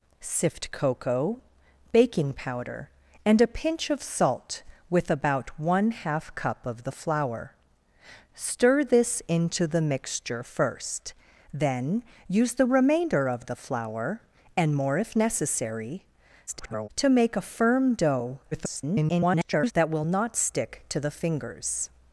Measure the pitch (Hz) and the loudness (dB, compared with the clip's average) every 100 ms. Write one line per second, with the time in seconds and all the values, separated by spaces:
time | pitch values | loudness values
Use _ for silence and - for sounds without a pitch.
0 | _ _ - - 165 - - - 139 127 | _ _ -6 -2 -2 -2 -12 -2 -2 0
1 | 131 123 156 247 _ _ _ _ _ 226 | -2 0 0 -4 _ _ _ _ _ 4
2 | 254 185 143 131 139 123 123 120 - _ | 4 2 -2 -4 -6 -6 -8 -12 -14 _
3 | _ - 208 220 233 - 320 320 - 285 | _ -4 4 6 4 2 -4 -2 -4 -4
4 | - - 165 120 - - - - _ 175 | -4 0 2 2 -8 -14 -14 -20 _ 0
5 | - 156 147 139 - - 156 185 220 226 | 2 0 2 0 -4 -6 0 2 2 -2
6 | 165 151 - - 139 110 127 117 135 - | -4 -4 -6 -6 -4 -4 -8 -8 -10 -6
7 | - 151 139 113 - _ _ _ _ _ | -2 -2 -2 -4 -12 _ _ _ _ _
8 | - - _ - - - 247 277 277 240 | -20 -20 _ -12 -8 2 4 4 4 4
9 | 240 - - 165 170 - 170 165 156 135 | 4 -4 0 0 0 0 0 2 0 -2
10 | - - - 120 - - 135 - - - | -4 -10 -6 -8 -6 -2 -2 -2 -10 -10
11 | - - _ _ - 143 143 127 131 220 | -12 -18 _ _ -14 -2 -2 0 -2 -4
12 | - - - 196 240 - 254 262 262 320 | -6 -20 -2 0 2 2 4 6 4 4
13 | 339 151 131 123 - 123 - 127 113 110 | 2 0 0 -2 -6 -10 -4 -6 -4 -4
14 | 120 220 _ _ _ - 160 143 135 143 | -4 -6 _ _ _ 0 2 2 2 0
15 | 233 220 220 - 156 - 117 113 110 170 | 0 2 2 0 -2 -2 -4 -6 -8 -12
16 | _ _ _ - - - - 214 208 - | _ _ _ -20 -16 -14 -8 -8 -6 0
17 | 277 247 233 208 - - 226 254 262 233 | 4 6 4 0 -6 0 2 4 2 2
18 | 160 131 120 135 _ 151 - - 139 180 | 2 2 -4 -10 _ -8 -6 -6 -2 0
19 | 151 175 175 175 - 151 226 165 160 160 | 2 2 2 0 0 0 2 2 0 0
20 | 160 190 226 - - 147 113 - - 156 | 0 0 -2 -2 -2 -2 -6 -10 -6 -4
21 | 143 - 170 151 117 78 - - - _ | -4 -4 -2 -2 -6 -8 -8 -6 -8 _
22 | _ | _